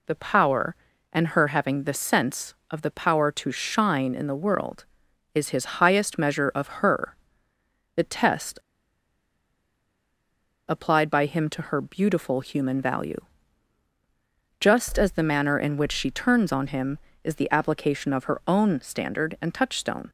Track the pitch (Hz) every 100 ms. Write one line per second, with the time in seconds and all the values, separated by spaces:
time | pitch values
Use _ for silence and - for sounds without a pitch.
0 | - 156 - 208 156 127 - - _ _
1 | _ - 165 170 147 151 135 139 135 139
2 | - 202 131 - - _ _ 156 156 -
3 | 180 156 147 - 143 - - - 214 143
4 | 131 127 143 139 202 190 - - - _
5 | _ _ _ 151 143 135 - - 175 196
6 | 208 - 147 147 139 - 143 - 202 147
7 | - _ _ _ _ _ _ _ _ -
8 | 165 - 214 - - - _ _ _ _
9 | _ _ _ _ _ _ _ _ _ _
10 | _ _ _ _ _ _ - 165 - 156
11 | 151 147 147 170 156 - - 147 - -
12 | 202 175 - 131 - 147 131 131 131 -
13 | 73 - - _ _ _ _ _ _ _
14 | _ _ _ _ _ _ 196 240 - -
15 | 196 - 160 147 143 143 147 147 147 -
16 | 135 - - 247 185 135 139 139 135 147
17 | - _ 160 156 147 156 156 156 151 143
18 | - 135 - 143 - 190 214 147 - -
19 | 71 - 160 - 165 - 262 - - -
20 | -